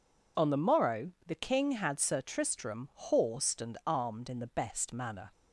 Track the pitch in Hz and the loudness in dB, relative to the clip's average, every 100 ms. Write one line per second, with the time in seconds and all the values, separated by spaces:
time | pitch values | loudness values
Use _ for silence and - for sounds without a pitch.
0 | _ _ _ - 151 143 180 311 135 110 | _ _ _ 2 4 4 4 6 4 0
1 | 160 - - 165 - 262 285 240 165 143 | -6 -12 -8 -6 0 2 2 0 -2 0
2 | - 143 - - 302 - 117 107 131 - | 0 0 -2 -2 -2 -2 -6 -6 -10 -12
3 | - 294 123 120 - - 113 110 - 151 | 2 4 4 0 -2 -2 -6 -6 0 0
4 | 120 113 120 123 120 - 120 - - 120 | 0 -6 -8 -6 -4 -4 -4 -4 -4 -4
5 | 123 101 104 _ _ | -6 -8 -14 _ _